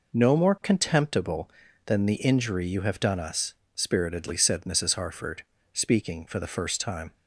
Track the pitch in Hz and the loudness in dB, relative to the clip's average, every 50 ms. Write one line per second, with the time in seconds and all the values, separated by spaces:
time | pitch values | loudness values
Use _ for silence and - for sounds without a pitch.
0 | _ _ - 117 120 123 143 160 175 190 196 - - - 202 180 - - - 147 | _ _ 2 4 6 6 6 6 4 4 2 2 2 0 2 2 2 2 2 2
1 | 147 151 - 101 85 90 82 78 71 _ _ - - - _ _ _ - 107 101 | 2 2 0 -2 -2 0 -4 -6 -6 _ _ -20 -20 -20 _ _ _ 0 2 2
2 | 101 101 107 - - 135 131 131 120 113 98 90 87 87 92 98 95 107 95 - | 2 0 0 2 2 4 4 4 2 0 -2 -2 -2 -2 -2 0 -2 -2 -2 0
3 | - 104 95 90 80 78 - - - - _ _ _ _ _ - - - - 95 | 0 0 0 -2 -4 -6 -6 -6 -6 -6 _ _ _ _ _ -8 -2 0 0 0
4 | 87 85 85 87 85 82 85 85 - - 120 117 - 92 87 - 90 85 - 95 | 0 0 -4 -6 -6 -6 -2 0 2 2 0 -2 -4 -4 -4 -2 0 -2 -2 -2
5 | 90 85 - - - 80 80 - - _ _ _ _ _ _ - - - 127 107 | -4 -8 -8 -8 -10 -10 -10 -10 -16 _ _ _ _ _ _ -6 0 2 2 2
6 | - - 85 85 82 - - 101 87 - - - 87 87 - - - 117 92 80 | 2 -4 -10 -10 -10 -8 -6 -6 -6 -6 -6 -6 -4 -4 -6 -6 -6 -6 -6 -8
7 | 80 80 _ _ _ | -10 -12 _ _ _